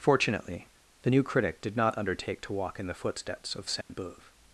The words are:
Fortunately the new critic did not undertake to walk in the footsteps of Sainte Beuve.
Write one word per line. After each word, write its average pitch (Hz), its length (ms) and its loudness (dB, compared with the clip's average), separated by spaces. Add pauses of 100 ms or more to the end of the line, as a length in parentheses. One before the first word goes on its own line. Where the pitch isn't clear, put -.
Fortunately 107 640 2 (360)
the 123 80 4
new 135 120 8
critic 107 380 2
did 107 160 -6
not 113 220 2
undertake 95 420 -2
to - 140 -8
walk 98 260 -4
in 95 80 -6
the 87 60 -6
footsteps - 600 -6
of - 140 -10
Sainte - 280 -8
Beuve. - 360 -10 (220)